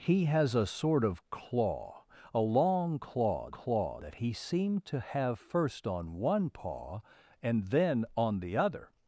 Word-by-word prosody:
"He 175 +1 +4
has 150 -4 +3
a 115 -3 +4
sort 150 - +2
of 95 -6 -1
claw - - -2 0.3
a 115 - +2
long 160 +8 +3
claw 115 -7 -1
claw - - -2
that - - -13
he 120 +1 -2
seemed 190 - -1
to 145 - -3
have 125 -1 -2
first 165 -7 -1
on 85 -2 -4
one 175 - +1
paw - - -9 0.4
and 115 -4 0
then 145 - +3
on 115 -3 +1
the 90 -1 -5
other. - - 0
125 Hz, 160 wpm, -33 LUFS, 110-170 Hz, 0.4 s, He